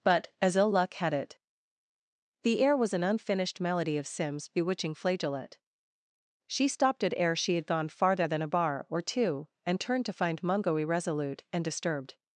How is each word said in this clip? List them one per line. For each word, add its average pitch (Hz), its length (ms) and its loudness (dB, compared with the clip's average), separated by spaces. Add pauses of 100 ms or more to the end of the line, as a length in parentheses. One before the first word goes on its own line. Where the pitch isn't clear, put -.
But, 180 260 4 (120)
as 185 140 2
ill 196 140 6
luck 185 260 2
had 160 180 0
it, 139 240 -4 (1040)
the 226 200 2
air 285 120 6
was 240 180 0
an 175 100 0
unfinished 190 560 -2
melody 170 380 0
of 143 100 -4
Sim's 147 400 -6
bewitching 175 480 -2
flageolet. 156 640 -4 (880)
She - 200 0
stopped 262 360 0
it 185 120 0
ere 165 200 2
she 175 200 0
had 165 120 -2
gone 160 200 0
farther 185 400 2
than 156 140 -2
a 156 60 -2
bar 151 420 -2
or 165 120 -2
two, 165 460 -2 (180)
and 185 140 0
turned 247 280 -2
to 202 60 -6
find 165 280 -2
Mungo 180 340 0
irresolute 151 680 -2 (100)
and 170 100 0
disturbed. 151 520 -4 (200)